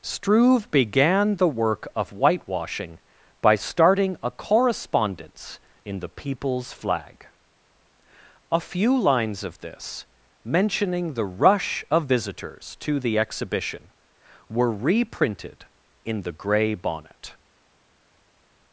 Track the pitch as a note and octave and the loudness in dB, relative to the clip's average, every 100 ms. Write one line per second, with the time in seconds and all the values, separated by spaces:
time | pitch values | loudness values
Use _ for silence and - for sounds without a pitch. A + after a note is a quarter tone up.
0 | - - - A3 B3 B3+ - C#3+ A2+ C3 | -10 -6 2 6 6 4 2 2 4 4
1 | D3 F#3+ G#3 G3 F3+ A#2 A2+ G#2+ - - | 4 4 2 2 0 2 0 0 -4 -4
2 | G2+ G2+ C#3 F#3 - F2+ E2 - E2+ E2 | -6 2 2 2 -4 -6 -4 -8 -8 -12
3 | _ _ _ _ G#2+ G#2+ - - E3+ G3 | _ _ _ _ 4 4 0 4 4 4
4 | F#3+ F3+ B2 - - A3 B3+ - - C#3 | 0 -2 -8 -8 0 2 2 -2 -2 0
5 | G#2+ F2 D#2 - - - _ _ G2+ G2 | 0 -4 -14 -18 -18 -18 _ _ -10 -8
6 | F2 - C#3 C3 C#3 B2+ B2 - G#2 E2+ | -8 -8 -8 -6 -4 -4 -6 -8 -2 -2
7 | D2 - - _ _ _ _ _ _ _ | -4 -20 -20 _ _ _ _ _ _ _
8 | _ - - _ _ E3+ - F3+ A3 C4 | _ -20 -20 _ _ -2 -2 -2 2 2
9 | F3+ B2+ A2 G2+ G2 - E2 E2 - - | 2 2 0 -4 -8 -10 -14 -12 -14 -14
10 | - _ _ _ A2+ D#3+ G#3 - F#3+ F3+ | -18 _ _ _ -2 0 0 -2 -2 -2
11 | E3+ A#2+ G2+ F#2 D#3 G3+ - - - D#3+ | -4 -4 -4 4 4 4 -2 -8 0 0
12 | C#3 B2+ G#2 - D#2+ - - - - D3 | 2 0 0 -8 -12 -12 -18 -10 -4 -2
13 | B2 G#2+ A2 - G2 G2+ - - - _ | 2 0 0 -4 -4 -4 -4 -10 -16 _
14 | _ _ _ - _ A2+ A#2+ G#2 B2+ A3 | _ _ _ -20 _ 0 0 0 0 0
15 | A#3+ - C3+ G2+ - - - _ _ _ | 0 -2 -2 -2 -12 -16 -20 _ _ _
16 | - A2 F2+ D#2+ G2+ G#2+ A2 G2+ F#2 D#2+ | -6 -4 -4 -6 0 2 2 0 -4 -6
17 | D#2 _ - - _ _ _ _ _ _ | -10 _ -20 -20 _ _ _ _ _ _
18 | _ _ _ _ _ _ _ | _ _ _ _ _ _ _